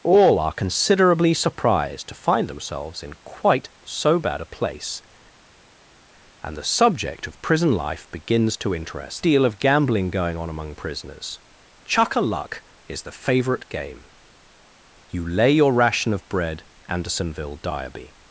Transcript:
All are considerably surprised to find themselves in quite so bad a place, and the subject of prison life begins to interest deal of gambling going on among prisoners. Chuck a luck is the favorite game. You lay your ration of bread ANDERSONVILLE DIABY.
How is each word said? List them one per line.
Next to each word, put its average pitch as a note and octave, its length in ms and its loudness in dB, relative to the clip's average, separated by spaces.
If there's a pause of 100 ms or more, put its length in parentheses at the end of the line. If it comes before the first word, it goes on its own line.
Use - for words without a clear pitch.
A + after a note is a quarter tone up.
All F3 360 6
are D#2 140 -2
considerably E3+ 800 2
surprised D#2+ 720 0
to - 80 -14
find F#3+ 320 0
themselves D2 560 -10
in D2 100 -12 (100)
quite - 460 0 (160)
so - 320 0
bad D2+ 240 -4
a E2 60 -8
place, - 560 -8 (1400)
and D#2 140 -10
the D2 80 -10
subject A#2+ 640 0
of - 120 -18
prison D#3+ 320 2
life D#2 380 -2
begins A2 480 0
to G2 160 -2
interest D2+ 500 -10
deal C#3+ 240 4
of A2 140 0
gambling B2+ 520 2
going E2+ 260 -2
on E2 140 -6
among D#2 240 -8
prisoners. - 640 -12 (460)
Chuck A3+ 300 0
a B3 60 0
luck G#2 420 -4 (240)
is - 160 -10
the - 80 -16
favorite B2+ 580 -2
game. C#2+ 360 -10 (1040)
You F2 180 -6
lay G#2+ 260 4
your D3 200 6
ration A#2+ 400 2
of F#2+ 160 -4
bread E2 340 -2 (260)
ANDERSONVILLE E2 720 -4
DIABY. C#2 540 -8 (140)